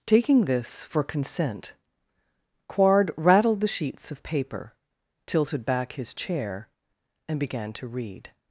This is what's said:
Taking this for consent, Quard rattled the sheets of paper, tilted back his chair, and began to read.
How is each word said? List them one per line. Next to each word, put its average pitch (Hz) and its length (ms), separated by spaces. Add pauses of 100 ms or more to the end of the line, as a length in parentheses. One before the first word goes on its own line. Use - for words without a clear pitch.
Taking 240 360
this 127 420
for 151 200
consent, 143 720 (920)
Quard 190 460
rattled 196 460
the 214 60
sheets - 440
of 143 120
paper, 113 500 (520)
tilted 147 400
back 127 280
his - 200
chair, 107 560 (600)
and 151 100
began 120 340
to 123 140
read. 113 440 (180)